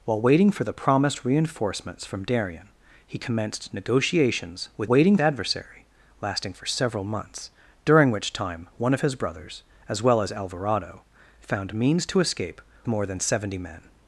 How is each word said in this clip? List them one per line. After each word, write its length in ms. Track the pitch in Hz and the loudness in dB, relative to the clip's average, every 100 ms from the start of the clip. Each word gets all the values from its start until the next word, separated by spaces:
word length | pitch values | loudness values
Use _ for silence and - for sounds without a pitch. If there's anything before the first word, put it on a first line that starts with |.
While 180 | - 110 | -2 0
waiting 280 | 120 156 202 | 4 6 6
for 140 | - | 2
the 100 | 110 | -4
promised 520 | - - 135 143 - | -2 2 4 2 -2
reinforcements 800 | 123 147 160 - 104 - - 87 - | 0 0 0 -2 -4 -4 -12 -14 -10
from 160 | 101 | -8
Darien, 460 | 98 120 95 80 101 _ _ - | -2 -2 -2 -8 -18 _ _ -20
he 140 | _ - | _ -10
commenced 540 | - 113 107 - - | -4 -2 -2 -8 -10
negotiations 960 | 101 - 127 - 175 127 - 82 90 - | -10 0 0 2 2 2 0 -8 -14 -14
with 140 | - 107 | -8 2
waiting 280 | 127 180 202 | 6 6 6
adversary, 680 | 151 127 92 - - - _ _ _ _ | 4 0 -4 -6 -8 -20 _ _ _ _
lasting 320 | 104 95 101 | -6 -6 -8
for 120 | - - | -10 -8
several 380 | - 127 110 | -2 -2 -2
months, 480 | 98 107 92 - - _ _ _ - | -4 -6 -6 -16 -18 _ _ _ 6
during 240 | 156 139 | 6 6
which 240 | 104 - | 2 -4
time 340 | - 95 82 87 - | -6 -6 -6 -14 -4
one 180 | 120 139 | 0 2
of 60 | |
his 120 | 151 | 0
brothers, 480 | 131 95 80 73 - _ _ - | -2 -6 -6 -16 -18 _ _ -8
as 140 | 107 | 0
well 200 | 123 117 | 4 4
as 100 | 95 | 2
Alvarado, 720 | 107 95 90 101 107 87 101 _ _ - _ | -4 -8 -4 0 0 -2 -16 _ _ -20 _
found 340 | - 110 95 | -6 -4 -4
means 320 | 107 127 170 - | 0 2 2 2
to 120 | 190 | 0
escape 420 | 170 - 87 - _ _ - | 0 -2 -8 -8 _ _ -4
more 200 | 110 98 | -2 -2
than 120 | 92 | -4
seventy 400 | - 117 104 95 | -2 -2 -2 -6
men. 300 | 90 80 - _ | -10 -14 -20 _